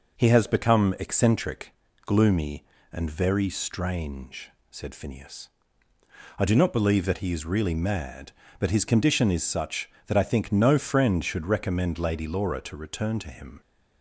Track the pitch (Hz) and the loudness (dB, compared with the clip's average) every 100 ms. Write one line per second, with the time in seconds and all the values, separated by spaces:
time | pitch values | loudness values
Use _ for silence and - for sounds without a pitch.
0 | _ _ 120 120 107 107 117 113 101 - | _ _ 6 6 4 0 4 4 4 0
1 | - - 117 110 - - - _ _ _ | -6 2 2 2 -4 -10 -16 _ _ _
2 | - 101 110 90 73 73 _ _ _ 78 | 0 4 4 4 0 -8 _ _ _ -6
3 | 80 76 92 101 98 - - - 90 90 | -6 0 0 2 -2 -4 -8 -4 -4 -4
4 | 76 67 67 - - _ _ - 71 - | -6 -10 -12 -16 -18 _ _ -12 -12 -10
5 | 76 65 69 - - _ _ _ _ _ | -12 -12 -16 -18 -20 _ _ _ _ _
6 | _ - - - 95 113 185 120 101 101 | _ -20 -20 -4 2 4 4 2 2 2
7 | 90 - 92 82 78 101 98 80 90 98 | 0 -2 -4 -4 -2 -2 0 -2 -2 -4
8 | 67 67 67 _ - - 92 104 - 113 | -6 -12 -18 _ -20 -4 0 0 2 2
9 | 151 - 110 85 - 87 76 - - _ | 4 2 2 2 -2 -4 -6 -8 -12 _
10 | - 107 92 113 - 101 120 147 - 135 | 0 0 2 0 2 2 4 4 2 2
11 | 127 90 - 92 82 104 - 90 90 82 | 2 2 -2 -4 -2 -2 0 -2 -2 -2
12 | 82 80 78 90 98 67 - 73 78 - | -2 -2 -4 -2 -2 -4 -8 -12 -12 -6
13 | 110 110 80 - 67 69 _ _ _ _ | -4 -4 -6 -14 -16 -18 _ _ _ _